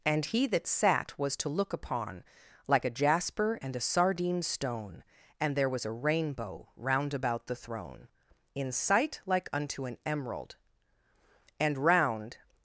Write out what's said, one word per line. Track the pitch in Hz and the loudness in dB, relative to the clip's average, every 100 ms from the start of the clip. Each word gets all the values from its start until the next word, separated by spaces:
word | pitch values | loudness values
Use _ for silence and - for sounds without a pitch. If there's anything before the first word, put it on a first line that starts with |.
And | 156 151 | 2 0
he | 147 226 262 | 2 0 2
that | 180 - | 0 0
sat | - 202 143 - - | 2 4 4 0 -4
was | 139 - | -4 -2
to | 147 | -2
look | 156 196 | -2 -2
upon | 143 - 123 104 92 - - - - - | -4 -4 -4 -4 -8 -14 -20 -20 -16 2
like | 135 | 2
a | 123 | 2
jasper | 117 143 165 - - 214 226 | 2 4 4 0 -2 -2 0
and | 135 127 | -4 -4
a | |
sardine | - 185 185 175 180 180 | 0 4 4 2 0 0
stone: | 165 - 135 117 104 82 - _ - _ | -2 -2 -2 -2 -6 -12 -18 _ -20 _
and | 151 139 | 0 2
there | 135 | 2
was | 127 113 | 0 -2
a | |
rainbow | 113 147 160 156 135 104 87 - - | -2 0 2 0 -2 -6 -8 -14 -6
round | 127 135 143 | 0 0 0
about | 139 123 117 - | 0 0 -2 -4
the | 123 | -8
throne, | - 113 82 58 123 _ _ _ _ | -6 -8 -8 -14 -20 _ _ _ _
in | 139 135 | -6 -4
sight | - - 202 302 - | -4 2 2 2 -6
like | - 185 - | 0 0 0
unto | 147 143 - 127 | -4 -4 -6 -6
an | - | -6
emerald. | - 151 127 87 60 - _ _ _ _ _ _ _ _ _ _ | -4 -4 -2 -6 -8 -16 _ _ _ _ _ _ _ _ _ _
And | 151 135 | 0 4
round | 151 180 139 110 107 - _ _ | 4 6 4 0 -6 -12 _ _